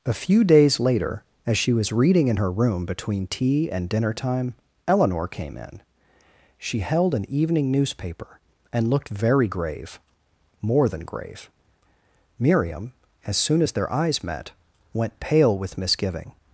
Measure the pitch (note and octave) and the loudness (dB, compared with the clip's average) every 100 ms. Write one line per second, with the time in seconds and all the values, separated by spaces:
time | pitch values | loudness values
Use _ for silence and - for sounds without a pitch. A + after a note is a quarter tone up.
0 | - - - G#3+ G3 D3+ D3 - B2 A#2 | -4 -4 2 4 8 8 8 4 2 2
1 | E2 - _ _ - G#2+ - A#2 G#2 A#2 | -2 -6 _ _ -2 0 2 0 0 2
2 | C#3+ F#3 C3 G2+ F#2 F#2 A#2+ F2+ F2 F2+ | 4 4 4 2 0 2 0 0 -4 -6
3 | - G2+ F#2+ - C3 C#3+ E3 F#2 F2 A2 | -4 -4 -4 -2 0 0 -2 -4 -2 0
4 | A2+ G#2+ B2+ B2+ B2+ - _ _ - G3+ | 0 -2 -4 -2 -4 -8 _ _ 0 2
5 | C3 E2+ F2 - D2+ A#1 A#1+ - _ _ | 2 0 -4 -6 -10 -10 -14 -16 _ _
6 | _ _ _ _ _ _ - A2+ F#2 D#3 | _ _ _ _ _ _ -6 -4 -2 0
7 | F3+ B2+ G2 C#3+ D#3+ E3 C3+ C3+ C#3 - | 0 -2 -2 -2 0 0 0 0 0 -4
8 | F2+ D#2+ - - _ _ _ A#2+ A2+ C#3 | -10 -10 -14 -18 _ _ _ -2 0 0
9 | - G2+ A2+ C#3 A2 F2+ E2 D2 E2 - | -2 -2 2 2 2 -2 -6 -8 -12 -18
10 | _ _ _ _ _ _ G#2+ C3+ B2+ D#2+ | _ _ _ _ _ _ 0 2 2 -2
11 | D2+ A1+ - - - _ _ _ _ _ | -10 -10 -12 -16 -20 _ _ _ _ _
12 | _ _ _ - B2+ F3+ E2+ D#2 A#2 _ | _ _ _ 0 2 4 0 -6 -12 _
13 | _ _ - - - D#3+ D#3+ - F#2+ C3 | _ _ -6 -4 0 2 2 0 -2 -2
14 | E3 C#3+ F2+ D2 - _ _ _ _ A2+ | -2 -4 -6 -8 -10 _ _ _ _ -4
15 | A2+ _ - D#3 C3+ G2 F#2+ - F#2 - | -4 _ 0 4 4 2 -4 -6 -4 -2
16 | G2 E2 - - _ | -2 -4 -12 -20 _